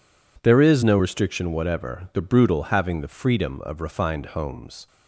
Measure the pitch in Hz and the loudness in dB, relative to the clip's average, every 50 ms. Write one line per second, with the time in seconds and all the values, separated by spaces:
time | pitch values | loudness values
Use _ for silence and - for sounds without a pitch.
0 | _ _ _ _ _ _ _ - - 117 117 131 147 160 156 131 117 110 104 98 | _ _ _ _ _ _ _ 0 2 4 6 6 6 6 4 4 4 4 4 4
1 | 92 87 - - 104 92 - - 90 87 82 80 82 87 85 80 - 62 62 - | 2 0 0 -4 -4 -4 -2 -6 -6 -4 -4 -2 -2 -2 -4 -4 -6 -10 -12 -12
2 | 90 - _ 98 85 90 123 123 123 101 87 76 69 - 107 98 87 90 87 80 | -14 -8 _ -8 -4 2 4 4 6 4 2 -2 -2 -2 -2 -2 0 -2 -4 -6
3 | 73 - - - - 131 123 104 87 67 65 - - - 78 80 82 80 - - | -6 -10 -14 -6 -2 -2 0 0 -2 -4 -6 -10 -10 -10 -10 -8 -10 -10 -6 -4
4 | 95 80 80 76 69 - - 85 78 69 64 62 58 - - - - _ _ _ | -4 -4 -4 -6 -8 -8 -8 -8 -8 -8 -10 -12 -16 -18 -20 -20 -20 _ _ _
5 | _ | _